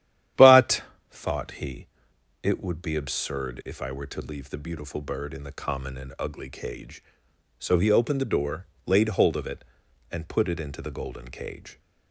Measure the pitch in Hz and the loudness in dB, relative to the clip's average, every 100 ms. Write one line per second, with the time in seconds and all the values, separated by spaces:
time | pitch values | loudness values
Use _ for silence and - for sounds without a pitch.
0 | _ _ _ - 131 131 123 - - - | _ _ _ 10 12 12 8 -6 -6 -20
1 | _ - - 76 - - 69 57 - _ | _ -8 -4 -4 -6 -8 -8 -8 -14 _
2 | _ _ _ _ 98 98 92 82 87 76 | _ _ _ _ -2 0 -2 -4 -2 -4
3 | 71 - - 69 65 60 - - 67 67 | -4 -6 -4 -4 -6 -8 -12 -8 -6 -6
4 | 69 - 64 73 67 76 78 80 73 76 | -8 -8 -8 -8 -8 -8 -6 -8 -6 -8
5 | 73 69 71 71 71 - - 69 67 65 | -6 -6 -6 -8 -10 -8 -6 -4 -6 -8
6 | 65 - 73 67 67 - 65 60 57 - | -10 -6 -8 -6 -12 -8 -10 -10 -14 -18
7 | _ _ _ _ _ _ - 90 104 107 | _ _ _ _ _ _ 0 2 6 4
8 | 120 139 127 82 71 78 - _ - 95 | 4 -2 0 0 -2 -6 -10 _ 2 4
9 | 110 98 92 76 67 71 - _ _ _ | 4 4 4 4 -6 -10 -14 _ _ _
10 | _ 85 78 - 90 80 73 - 76 67 | _ -8 -2 0 0 -2 -4 -8 -8 -6
11 | 67 58 60 - 52 - - - _ _ | -8 -8 -12 -10 -10 -10 -16 -20 _ _
12 | _ | _